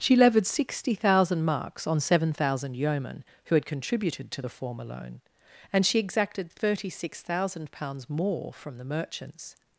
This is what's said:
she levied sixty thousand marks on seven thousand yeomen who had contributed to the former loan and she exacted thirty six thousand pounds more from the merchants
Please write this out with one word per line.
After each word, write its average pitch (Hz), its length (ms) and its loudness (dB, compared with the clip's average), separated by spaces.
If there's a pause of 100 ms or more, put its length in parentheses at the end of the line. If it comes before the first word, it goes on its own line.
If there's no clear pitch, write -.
she - 140 6
levied 233 320 6
sixty - 480 -2
thousand 190 500 4
marks - 400 -4
on 156 140 2
seven 160 340 2
thousand 139 460 0
yeomen 131 480 -2 (180)
who - 120 2
had 147 100 4
contributed 151 680 -2
to 135 100 -6
the 127 80 -6
former 120 380 -8
loan 123 360 -12 (520)
and 196 140 4
she - 100 2
exacted 196 540 -2
thirty 208 400 -2
six - 320 -10
thousand 175 500 -4
pounds 139 380 -8
more 151 420 -2
from 127 260 -12
the 123 60 -12
merchants - 720 -8 (240)